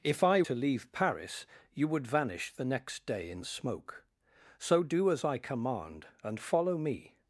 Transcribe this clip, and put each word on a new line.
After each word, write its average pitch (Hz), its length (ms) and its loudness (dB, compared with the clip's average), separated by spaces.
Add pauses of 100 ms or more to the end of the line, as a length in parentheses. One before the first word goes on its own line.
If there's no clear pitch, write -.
If 147 200 2
I 190 180 8
to 139 160 2
leave 127 380 0
Paris, 104 520 -2 (280)
you 143 120 0
would 151 220 -2
vanish 117 460 0
the 135 100 -6
next - 420 -4
day 92 240 -4
in 90 140 -10
smoke; - 640 -8 (520)
so 170 240 4
do 170 300 2
as 143 100 0
I 143 160 0
command, 110 720 -4 (160)
and 107 160 -6
follow 175 380 0
me." 151 380 -4 (140)